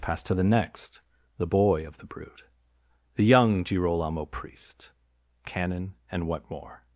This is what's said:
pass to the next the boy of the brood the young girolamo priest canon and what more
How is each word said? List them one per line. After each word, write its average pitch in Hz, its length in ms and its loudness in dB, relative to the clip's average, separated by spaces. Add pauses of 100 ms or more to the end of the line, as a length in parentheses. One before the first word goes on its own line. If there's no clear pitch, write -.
pass - 220 -4
to - 100 -2
the 92 100 2
next - 580 0 (380)
the 87 80 -2
boy 90 420 2
of 76 100 -16
the - 80 -18
brood - 380 -16 (720)
the 107 100 2
young 113 400 6
girolamo 85 640 -2
priest - 640 -16 (560)
canon 90 480 -4 (160)
and 87 180 -4
what 80 220 -6
more - 340 -14 (100)